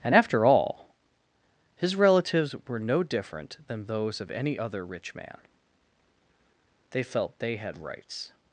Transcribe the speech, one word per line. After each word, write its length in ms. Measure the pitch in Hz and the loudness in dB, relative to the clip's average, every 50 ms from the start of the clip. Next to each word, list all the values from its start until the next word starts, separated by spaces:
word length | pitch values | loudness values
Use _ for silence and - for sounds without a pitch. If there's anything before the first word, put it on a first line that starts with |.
| - | 2
And 120 | 120 | 6
after 320 | 120 220 226 - - 113 110 | 6 6 6 6 2 4 6
all, 440 | 127 139 104 71 - - - - _ _ _ _ _ _ _ _ _ _ _ _ _ _ _ _ _ _ | 6 6 6 4 0 -6 -10 -14 _ _ _ _ _ _ _ _ _ _ _ _ _ _ _ _ _ _
his 200 | _ 170 185 190 | _ -4 -2 2
relatives 580 | 196 202 196 185 185 175 - - 165 156 143 - 123 _ | 4 6 6 6 6 4 2 0 0 0 0 -6 -12 _
were 120 | - 120 113 | -8 -6 -4
no 240 | 110 110 131 170 | 0 0 0 0
different 560 | 185 147 - 107 95 - - 78 76 - - - 156 - | 0 0 -2 -4 -4 -6 -10 -12 -10 -12 -16 -20 -12 -10
than 160 | 120 107 104 | -10 -8 -6
those 360 | 107 110 107 107 110 107 - | -4 -4 -2 -2 -4 -4 -8
of 100 | 101 82 | -10 -8
any 280 | - 110 131 147 139 | -6 -4 -4 -4 -4
other 280 | 98 113 110 104 98 90 | -4 -6 -6 -6 -8 -8
rich 300 | 90 92 85 - - - | -8 -10 -12 -12 -14 -14
man. 220 | - - - - - _ _ _ _ _ _ _ _ _ _ _ _ _ _ _ _ _ _ _ _ _ _ _ _ _ _ _ _ _ _ | -14 -16 -16 -18 -20 _ _ _ _ _ _ _ _ _ _ _ _ _ _ _ _ _ _ _ _ _ _ _ _ _ _ _ _ _ _
They 100 | - 131 | -4 -4
felt 360 | 123 - - 120 98 - _ _ | -4 -2 -2 -2 -2 -2 _ _
they 180 | 120 117 117 | -6 -6 -6
had 260 | 101 107 98 80 82 | -6 -8 -10 -10 -10
rights. 520 | 80 69 - - _ _ - - - - _ _ _ _ | -10 -12 -12 -12 _ _ -14 -14 -14 -16 _ _ _ _